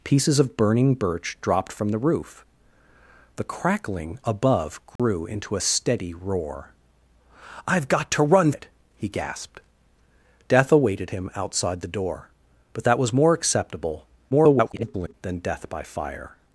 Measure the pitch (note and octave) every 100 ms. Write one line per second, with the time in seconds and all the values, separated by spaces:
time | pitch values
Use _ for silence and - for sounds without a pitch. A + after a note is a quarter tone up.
0 | - C#3 D#3+ C#3+ C3 - G#2+ A2+ C3+ B2+
1 | F#2+ E2+ - - - F#2 - - G#2 G#2+
2 | C#3 B2 D2+ - _ _ _ _ _ _
3 | _ - _ - - - E3+ G#3 - F2+
4 | D#2 A#2 - G#2 C3+ A2 D#2 - _ -
5 | B2 F2+ E2 G#2 - G2 - - - A#2+
6 | F2+ E2+ F#2+ F#2 D2 C#2 - _ _ _
7 | _ _ _ - - - - F#3 C3+ D#3
8 | D#3 - D3+ F#3+ D#3+ - - _ _ _
9 | G2+ - C#2+ - - - _ _ _ _
10 | _ _ _ _ _ B2+ C3+ D#3 A#2+ G2+
11 | F2+ G2 F2+ G2+ F#2 - F#2 F2+ F2+ G2+
12 | F#2 C#2+ - _ _ _ _ - A#2+ A#2+
13 | B2 B2+ D#3+ D#3+ - G#2+ G2 E2+ E2 D2+
14 | _ _ _ C#3 D#3 C3+ A2+ - A2+ G2
15 | E2+ - F#2+ F2+ F#2+ D#2+ - D#2+ D2+ -
16 | C#2+ C2+ - - _